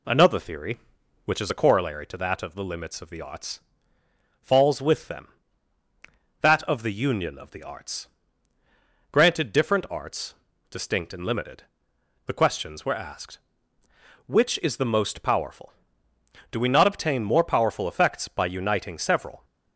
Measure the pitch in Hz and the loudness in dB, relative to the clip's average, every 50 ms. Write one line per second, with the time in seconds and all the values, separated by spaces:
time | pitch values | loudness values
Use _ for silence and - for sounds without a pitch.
0 | _ - - 135 170 180 127 92 - - 82 71 73 92 123 - _ _ _ _ | _ 0 6 6 6 6 6 0 -4 -6 -10 -8 -6 -8 -8 -8 _ _ _ _
1 | _ _ _ _ _ - 95 - 107 - - - - 147 113 95 90 80 76 76 | _ _ _ _ _ -4 -2 -2 -2 -4 -2 4 6 6 6 6 4 0 -6 -8
2 | - _ - 87 92 92 92 - - 85 78 98 98 92 85 85 82 80 - - | -10 _ -8 -6 -2 -2 -2 -4 -4 -10 -8 -8 -6 -6 -6 -8 -8 -10 -10 -14
3 | 90 80 85 82 73 69 73 82 - - - - _ _ _ _ _ _ _ _ | -14 -14 -12 -12 -12 -12 -12 -12 -12 -12 -14 -14 _ _ _ _ _ _ _ _
4 | _ _ _ _ _ _ _ _ _ - 131 135 139 147 135 - 135 151 156 - | _ _ _ _ _ _ _ _ _ 4 6 6 6 6 4 0 2 2 0 0
5 | - - 76 67 - _ _ _ _ _ _ _ _ _ _ _ _ _ _ _ | 0 -12 -12 -12 -12 _ _ _ _ _ _ _ _ _ _ _ _ _ _ _
6 | - _ _ _ _ _ _ _ - 156 156 151 - - 151 117 110 113 101 104 | -20 _ _ _ _ _ _ _ 4 4 4 4 2 -4 -4 -2 -2 -6 -4 -2
7 | 127 139 123 101 87 80 69 67 64 - - 78 71 80 73 58 - - - - | -2 0 0 0 -2 -4 -6 -10 -18 -18 -18 -16 -14 -14 -14 -14 -12 -12 -12 -12
8 | - _ _ _ _ _ _ _ _ _ _ _ _ _ _ _ _ _ _ _ | -12 _ _ _ _ _ _ _ _ _ _ _ _ _ _ _ _ _ _ _
9 | _ _ - 147 160 175 170 - 151 107 - 147 151 - 202 190 - - 87 78 | _ _ 4 4 4 6 4 0 -6 0 2 0 2 2 0 -2 -2 -4 -8 -8
10 | 71 82 - - - - - _ _ _ _ _ _ _ - 92 - - 113 95 | -8 -10 -10 -10 -12 -12 -14 _ _ _ _ _ _ _ -12 -12 -6 -2 -2 -2
11 | 85 - - 87 87 104 120 101 - 73 65 - - _ _ _ _ _ _ _ | -2 -4 -10 -8 -4 -4 -4 -4 -6 -8 -16 -20 -20 _ _ _ _ _ _ _
12 | _ _ _ _ _ - - - 156 147 - - - 82 78 76 - 135 123 107 | _ _ _ _ _ -10 0 2 2 0 0 -4 -10 -10 -12 -8 -6 -6 -6 -6
13 | 95 82 73 - - - - _ _ _ _ _ _ _ _ _ _ _ _ _ | -8 -12 -14 -16 -18 -20 -20 _ _ _ _ _ _ _ _ _ _ _ _ _
14 | _ - - _ _ - 127 208 247 - - - - 151 - - 131 120 110 107 | _ -20 -20 _ _ 0 2 2 2 2 -2 -4 -4 -4 -2 -2 -2 0 2 0
15 | 104 - - - - 131 117 92 76 67 - - - - _ _ _ _ _ _ | 0 0 -6 -6 0 0 0 0 0 -4 -12 -18 -20 -20 _ _ _ _ _ _
16 | _ _ _ _ _ _ _ - - _ - 113 120 127 127 147 175 202 196 - | _ _ _ _ _ _ _ -20 -20 _ -4 -2 0 4 6 6 6 4 2 0
17 | - 160 139 127 107 101 117 160 165 - - 123 113 107 - - 101 87 - - | -4 -2 -2 -2 0 2 2 2 2 4 2 2 2 2 0 -2 -6 -4 0 2
18 | 180 147 - - - - _ - 92 90 90 92 92 104 107 95 - 98 85 78 | 0 0 0 -4 -12 -8 _ -2 -2 -2 -2 -4 -2 0 0 -2 -2 -6 -10 -8
19 | - - - - - - - - _ _ _ _ _ _ _ | -2 0 0 0 -2 -8 -16 -16 _ _ _ _ _ _ _